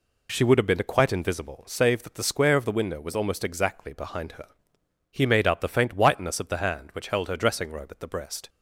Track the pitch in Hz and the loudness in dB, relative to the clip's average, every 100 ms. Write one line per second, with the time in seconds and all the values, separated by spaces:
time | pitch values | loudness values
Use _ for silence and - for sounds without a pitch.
0 | _ _ - - 120 127 98 90 - - | _ _ -10 0 6 6 6 0 2 2
1 | 131 92 87 87 73 69 - - 123 120 | 2 2 -2 -4 -8 -16 -14 0 2 2
2 | - - - - 143 143 113 107 107 76 | -6 -6 -4 2 2 4 2 -2 -2 -4
3 | 80 107 104 92 95 85 95 - - - | -6 -2 -2 -2 -6 0 -2 -2 -16 -10
4 | 73 90 80 - - _ _ _ _ _ | -8 -8 -8 -12 -20 _ _ _ _ _
5 | _ - 131 110 92 85 92 - 123 98 | _ -2 2 4 4 0 0 0 0 4
6 | 120 - 87 - 92 87 98 73 69 - | 4 4 -4 -6 -6 -2 -2 -4 -8 -12
7 | - 104 90 87 113 - 82 78 69 - | -4 -4 -2 0 0 0 -8 -10 -12 -14
8 | - 87 73 - - _ | -8 -8 -8 -12 -14 _